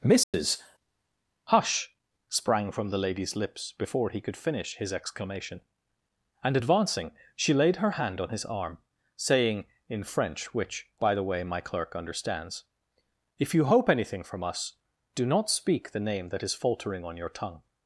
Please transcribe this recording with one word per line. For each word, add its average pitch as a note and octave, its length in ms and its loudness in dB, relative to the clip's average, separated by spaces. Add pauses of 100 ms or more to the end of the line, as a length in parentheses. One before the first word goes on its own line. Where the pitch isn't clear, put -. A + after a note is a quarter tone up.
"Missus" A#2+ 600 4 (800)
"Hush!" - 500 4 (340)
sprang G#2 440 0
from G#2 180 -4
the G2+ 80 0
lady's F#2+ 380 0
lips - 420 -4
before A2+ 320 -2
he - 100 -4
could - 180 -6
finish C3+ 400 -4
his G2+ 140 -4
exclamation; F#2+ 720 -6 (800)
and C3+ 140 2
advancing, C3 560 2 (240)
she - 180 2
laid D#3+ 240 6
her G3+ 140 0
hand G2 300 -4
on F2 80 -2
his A2 160 -6
arm, F2+ 320 -4 (400)
saying, A#2 480 2 (240)
in G#2 160 -4
French, - 500 -4
which, - 320 -4 (120)
by G#2 160 4
the G2+ 80 0
way, F#2 200 -2
my F2 180 -4
clerk - 340 -6
understands: E2 720 -6 (760)
"If C#3+ 160 0
you D#3 100 6
hope A#3+ 240 6
anything A2 320 0
from F2+ 220 -8
us, - 300 -6 (420)
do B2 100 0
not D3 240 2
speak - 400 0
the G#2 160 -4
name G2 240 -2
that G2 140 -4
is G2 100 -4
faltering G2+ 500 -4
on E2+ 140 -8
your E2+ 120 -6
tongue. F2 340 -10 (220)